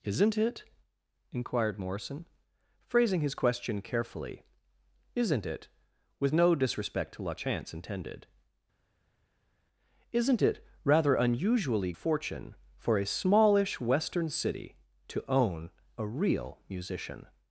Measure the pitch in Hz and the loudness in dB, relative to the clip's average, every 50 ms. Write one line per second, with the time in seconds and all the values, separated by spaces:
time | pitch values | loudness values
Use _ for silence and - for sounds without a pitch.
0 | _ 104 98 127 196 220 208 214 214 240 240 - - - _ _ _ _ _ _ | _ -2 2 2 2 2 4 2 0 0 -2 -8 -20 -20 _ _ _ _ _ _
1 | _ _ _ _ _ _ - 123 120 - - 120 113 107 98 107 92 92 95 104 | _ _ _ _ _ _ -6 -6 -4 -2 0 0 0 0 -2 -4 -4 -4 -4 -6
2 | - - - 147 170 _ _ _ _ _ _ _ _ _ _ _ _ _ - 240 | -6 -10 -10 -12 -12 _ _ _ _ _ _ _ _ _ _ _ _ _ 2 2
3 | 240 208 190 170 147 143 - - - 123 123 - - - 107 101 - - - 117 | 4 4 2 0 0 -2 -2 2 2 2 2 0 -4 -4 -4 -4 -4 -2 -2 -2
4 | 117 - - 80 71 62 50 - - _ _ _ _ _ _ _ _ _ _ _ | -2 -4 -8 -8 -8 -8 -10 -12 -16 _ _ _ _ _ _ _ _ _ _ _
5 | _ _ _ 240 240 196 151 113 87 85 76 - - - _ _ _ _ _ _ | _ _ _ -2 0 0 0 -2 -2 -4 -8 -8 -10 -18 _ _ _ _ _ _
6 | _ _ _ _ 139 135 143 165 175 175 170 143 135 117 - - 101 - - 95 | _ _ _ _ 0 2 4 4 4 4 4 2 0 -2 -2 -4 -6 -4 -2 -4
7 | 80 - - - 101 87 80 - - 135 113 82 - - - 80 85 - 104 95 | -4 -4 -6 -6 -4 -4 -4 -4 -4 -4 -4 -4 -4 -8 -10 -10 -8 -6 -6 -6
8 | 82 - - - - _ _ _ _ _ _ _ _ _ _ _ _ _ _ _ | -6 -8 -10 -12 -16 _ _ _ _ _ _ _ _ _ _ _ _ _ _ _
9 | _ _ _ _ _ _ _ _ _ _ _ _ _ _ _ _ _ _ _ _ | _ _ _ _ _ _ _ _ _ _ _ _ _ _ _ _ _ _ _ _
10 | _ _ - 233 233 262 262 - 147 117 - - - - - - _ 139 147 160 | _ _ -2 0 2 4 4 4 4 2 2 0 -12 -20 -20 -2 _ 4 4 6
11 | 147 143 135 - 123 120 120 120 160 214 247 233 175 139 117 104 95 90 85 - | 6 4 4 4 4 2 2 2 2 2 2 2 2 0 0 0 0 -2 -4 -2
12 | - 165 156 147 - - 87 67 52 - - - - - - - - - 110 101 | -2 -2 -2 0 -2 -6 -8 -8 -10 -12 -16 -18 -20 -20 -20 -6 0 2 2 2
13 | 101 - - - - 185 196 214 220 214 202 202 202 196 - - 123 113 127 156 | 2 -2 -4 -2 0 2 4 6 6 6 6 4 2 0 -4 -4 0 2 2 2
14 | - - - 175 165 160 - - - 101 82 - - - - _ _ _ _ _ | 0 -2 -4 -2 -4 -2 -4 -4 -4 -4 -4 -4 -10 -12 -16 _ _ _ _ _
15 | _ - - 113 - - 131 135 123 98 85 80 80 87 _ _ _ _ _ - | _ -8 -8 -6 -2 0 2 2 2 2 0 -4 -8 -10 _ _ _ _ _ -8
16 | 107 104 110 139 190 202 117 71 62 64 64 _ _ _ 92 92 90 - 92 85 | -8 -6 -4 -2 0 0 0 -2 -2 -8 -12 _ _ _ -8 -8 -6 -6 -8 -8
17 | - - 69 53 - - _ _ _ _ | -6 -10 -12 -12 -14 -18 _ _ _ _